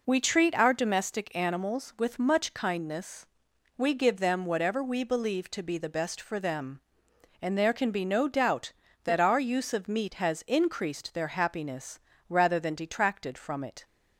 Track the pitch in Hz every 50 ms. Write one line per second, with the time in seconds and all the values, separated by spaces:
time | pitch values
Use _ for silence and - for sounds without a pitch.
0 | _ - 254 262 254 - - 330 330 339 - - 220 247 262 - 254 214 196 190
1 | 196 - - 220 208 - - 175 180 175 175 180 190 196 226 269 - - _ -
2 | 226 240 - - 247 262 311 320 320 - _ - - 190 175 170 165 156 151 165
3 | 190 - - - - _ _ _ _ _ _ _ _ _ _ - 247 285 285 254
4 | 262 240 202 185 190 180 180 180 185 175 170 165 165 180 208 269 277 254 247 247
5 | 254 233 254 240 226 220 196 185 180 - - 208 175 165 175 165 170 156 - 156
6 | 165 180 - - - - 214 208 185 180 156 151 139 131 135 135 _ _ _ _
7 | _ _ _ _ - _ _ _ - 180 196 196 202 220 240 - 262 226 202 202
8 | 185 185 190 226 285 294 - 277 254 220 156 123 - - _ _ _ _ _ _
9 | _ 170 170 165 175 185 226 285 277 233 247 262 247 - - 208 185 - 208 226
10 | 214 185 - - 196 165 160 - - - 240 294 349 339 - - 196 156 143 -
11 | - - _ 170 160 151 - 185 175 170 - 170 151 143 127 131 - - - -
12 | _ _ _ _ _ _ 175 180 180 170 175 170 160 160 156 156 165 160 - -
13 | 214 196 196 - - 135 127 - - - 147 139 139 117 - - - _ _ _
14 | _ _ _